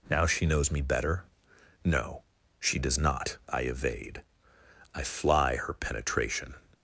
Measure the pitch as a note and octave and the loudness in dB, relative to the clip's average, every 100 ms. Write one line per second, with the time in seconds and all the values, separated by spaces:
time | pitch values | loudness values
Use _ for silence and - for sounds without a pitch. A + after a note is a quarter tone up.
0 | - D2 E2 - E2 D2+ C#2 D2 C2 B1+ | 0 2 2 2 2 2 2 0 0 0
1 | D#2 E2+ - _ _ - - _ F2 D2 | 0 -2 -6 _ _ -20 -20 _ 0 0
2 | - - _ _ _ _ - B1 C2 C2 | -2 -10 _ _ _ _ -2 0 0 2
3 | D2+ B1+ - - - B1+ B1+ B1 B1 G#1 | 2 0 -6 -8 -6 -2 -2 -2 -4 -4
4 | G#1+ G1+ - _ _ _ - - - - | -10 -14 -16 _ _ _ -20 -20 -14 -8
5 | C#2 - D2+ D2+ C2 B1 - - - A1+ | -6 -2 4 4 4 0 -4 -6 -6 -4
6 | - - A1+ - - - _ _ | -2 -2 0 -4 -8 -16 _ _